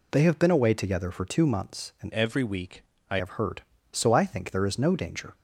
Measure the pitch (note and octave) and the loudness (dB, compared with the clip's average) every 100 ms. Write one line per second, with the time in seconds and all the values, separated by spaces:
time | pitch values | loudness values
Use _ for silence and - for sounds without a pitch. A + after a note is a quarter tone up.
0 | _ C#3 E3 D3+ F3 E3+ A2+ A2 F#2+ F#2 | _ 2 4 4 4 4 4 2 0 -2
1 | F2+ - F#2 - D#3+ G2 G2 - - _ | -4 -6 -4 0 2 0 -6 -12 -14 _
2 | F#2+ G#2+ A2+ C#3 A#2 G2 F2+ - _ _ | -8 -2 0 0 -2 -4 -6 -14 _ _
3 | _ G2 F2+ - G2+ F#2 _ _ _ - | _ -4 -4 -4 -4 -4 _ _ _ 0
4 | A#2+ A#2+ F#3+ G2 F2+ F#2+ G2 G2 D3+ F#3 | 4 4 2 -6 -4 -2 -2 0 0 0
5 | E2+ - - _ | -4 -10 -14 _